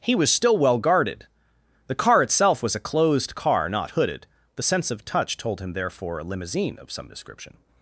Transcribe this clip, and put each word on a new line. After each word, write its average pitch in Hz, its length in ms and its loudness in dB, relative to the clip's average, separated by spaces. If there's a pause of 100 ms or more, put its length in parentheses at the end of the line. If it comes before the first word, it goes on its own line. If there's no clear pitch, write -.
He 247 140 0
was 160 160 4
still 233 260 4
well 127 220 4
guarded! 139 480 0 (600)
The 127 80 -4
car 214 280 4
itself 170 400 2
was 117 120 -2
a - 40 -4
closed 151 560 0
car 95 340 0
not 98 220 -4
hooded, 92 380 -2 (280)
the - 80 -8
sense - 280 -2
of 110 140 -8
touch - 320 -4
told 104 240 -6
him 92 120 -6
therefore 87 480 -6
a 78 40 -10
limousine 95 540 -6
of 67 140 -18
some 65 160 -12
description. - 500 -18 (240)